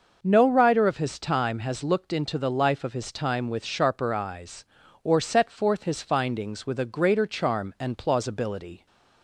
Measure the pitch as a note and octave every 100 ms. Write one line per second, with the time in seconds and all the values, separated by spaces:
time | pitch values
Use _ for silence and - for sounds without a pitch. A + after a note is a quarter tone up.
0 | _ _ F#3+ G#3 C4 B3+ A#3+ A3+ G#3 -
1 | D3 - - C#3 A#2 A2+ B2+ B2 D3 F3+
2 | _ D#3+ D3 D3 C3 B2+ C#3 C#3 B2+ B2+
3 | A2+ - C#3+ B2 A#2+ A2+ - - C#3+ -
4 | A#2+ G#2+ G2 F2+ F2 - _ _ - _
5 | D#3+ D#3+ - A#3 A3+ - G#3 G#3 - D#3
6 | - C#3 B2+ A2+ G#2 G#2+ - B2+ A#2+ C#3+
7 | F3+ G#3+ G#3+ - D3 A2 G2 - C3 A#2+
8 | - B2+ A#2+ G#2+ A2+ G2 F2 F2 _ _
9 | _ _